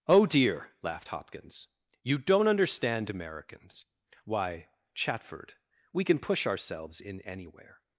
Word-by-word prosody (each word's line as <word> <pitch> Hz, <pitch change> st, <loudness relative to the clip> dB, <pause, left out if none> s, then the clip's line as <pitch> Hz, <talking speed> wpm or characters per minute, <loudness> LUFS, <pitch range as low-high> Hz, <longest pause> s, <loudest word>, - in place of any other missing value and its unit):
"Oh, 195 Hz, +6 st, +10 dB
dear!" 140 Hz, -9 st, +3 dB
laughed -, -, -7 dB
Hopkins. -, -, -9 dB, 0.3 s
"You 140 Hz, +4 st, +1 dB
don't 195 Hz, +10 st, +5 dB
understand 125 Hz, -, +3 dB
Americans. 80 Hz, -6 st, -5 dB, 0.4 s
Why, 85 Hz, -2 st, -3 dB, 0.3 s
Chatford, -, -, -4 dB, 0.4 s
we 185 Hz, +3 st, +1 dB
can 175 Hz, -5 st, +4 dB
push -, -, 0 dB
ourselves 80 Hz, +1 st, -4 dB
in 100 Hz, -1 st, -11 dB
anywhere. 95 Hz, -5 st, -14 dB
115 Hz, 120 wpm, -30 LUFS, -, 0.4 s, Oh